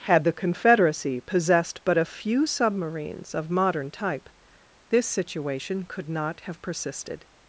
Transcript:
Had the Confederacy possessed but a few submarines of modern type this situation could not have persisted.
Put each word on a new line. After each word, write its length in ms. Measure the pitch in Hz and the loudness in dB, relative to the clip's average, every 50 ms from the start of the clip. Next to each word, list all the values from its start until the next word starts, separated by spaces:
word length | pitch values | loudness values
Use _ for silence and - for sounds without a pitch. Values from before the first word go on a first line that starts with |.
| - | 4
Had 180 | - 185 160 143 | 6 4 6 6
the 100 | 165 165 | 2 0
Confederacy 840 | - - 175 170 - - 233 240 226 185 156 156 - - 143 131 123 | 2 -2 -2 -2 4 6 6 8 8 6 4 2 0 -4 -4 -4 -4
possessed 640 | - - 196 180 160 165 180 170 165 - - - _ | -6 -2 -2 0 4 4 4 4 4 0 -10 -4 _
but 120 | 185 175 | 2 2
a 80 | 165 160 | 2 2
few 420 | - - - - 208 226 262 302 | 0 -6 -8 -4 -2 0 0 0
submarines 880 | 302 - - 247 220 202 196 170 156 160 156 151 - - - - - - | 0 0 0 0 0 0 -2 -4 -6 -6 -8 -8 -8 -10 -12 -12 -6 -6
of 160 | 160 156 160 | -6 -4 0
modern 420 | 175 185 190 190 175 156 135 139 | 0 2 2 2 2 0 -4 -6
type 380 | - - 208 190 151 135 _ - _ _ _ _ _ _ _ _ _ _ _ _ | -8 -6 -4 -4 -4 -4 _ -16 _ _ _ _ _ _ _ _ _ _ _ _
this 160 | - 233 226 | 2 2 2
situation 800 | - - 202 180 - - 165 143 147 135 135 - - 190 190 180 | 2 -2 -4 -4 -4 -6 -6 -4 -4 -4 -4 -4 -4 -6 -6 -6
could 240 | - - - 160 151 | -6 -10 -10 -6 -4
not 320 | 160 160 151 156 170 - | -4 -4 -4 -4 -6 -8
have 200 | - - 165 - | -10 -12 -12 -10
persisted. 640 | - 190 165 - - 139 139 - - - 147 151 - _ _ _ _ | -8 -8 -8 -6 -6 -8 -8 -8 -10 -10 -10 -12 -12 _ _ _ _